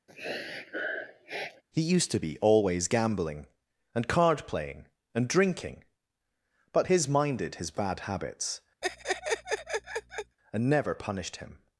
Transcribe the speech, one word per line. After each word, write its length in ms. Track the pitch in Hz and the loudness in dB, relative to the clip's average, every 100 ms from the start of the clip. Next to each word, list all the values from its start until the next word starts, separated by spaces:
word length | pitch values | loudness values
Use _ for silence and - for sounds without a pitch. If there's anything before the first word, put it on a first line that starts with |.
| _ - - - - - - - - - - - - - - - _ | _ -14 -8 -8 -8 -12 -10 -8 -6 -6 -10 -18 -12 -8 -8 -12 _
He 80 | - | -2
used 300 | 160 180 - | 2 2 2
to 100 | 107 | -2
be 180 | 80 - | -2 2
always 480 | 107 110 98 90 87 | 6 6 6 2 2
gambling 580 | 117 113 101 80 73 73 _ _ _ _ | 2 2 0 -2 -6 -14 _ _ _ _
and 140 | 117 117 | -4 0
card 400 | 170 170 147 - | 4 4 2 -2
playing 400 | 87 71 71 - _ _ | -6 -6 -10 -16 _ _
and 160 | 117 123 | -2 2
drinking, 560 | 170 190 - - 64 _ _ _ _ _ _ _ _ _ | 4 4 0 -8 -12 _ _ _ _ _ _ _ _ _
but 140 | 165 | 0
his 240 | - 185 139 | 4 2 4
minded 480 | 143 147 120 85 - | 2 2 0 -4 -4
his 160 | 85 | -6
bad 280 | - 98 90 | -4 -2 -2
habits, 600 | - 92 71 - - - _ _ - - - - 679 453 740 440 640 440 - 453 - 403 415 _ _ | -4 -4 -4 -6 -8 -8 _ _ -6 -6 -6 -4 -2 -4 -4 -6 -4 -8 -6 -10 -8 -12 -12 _ _
and 160 | 107 123 | -2 2
never 260 | 147 98 | 2 2
punished 420 | - - 98 85 - | -4 -6 -6 -6 -10
him. 240 | 73 78 _ | -14 -16 _